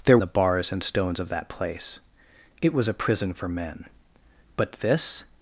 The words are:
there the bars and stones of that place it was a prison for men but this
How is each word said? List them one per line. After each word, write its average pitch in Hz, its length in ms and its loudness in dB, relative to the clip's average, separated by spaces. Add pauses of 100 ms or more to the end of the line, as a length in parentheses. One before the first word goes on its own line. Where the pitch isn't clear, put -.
there 127 140 10
the 95 80 2
bars 92 460 2
and 92 100 -2
stones 92 360 0
of 87 100 -6
that 82 200 -6
place - 500 -8 (640)
it 165 120 2
was 120 160 0
a 107 40 -2
prison 101 400 -2
for 90 160 -8
men 85 360 -8 (720)
but - 240 -2
this - 440 0 (160)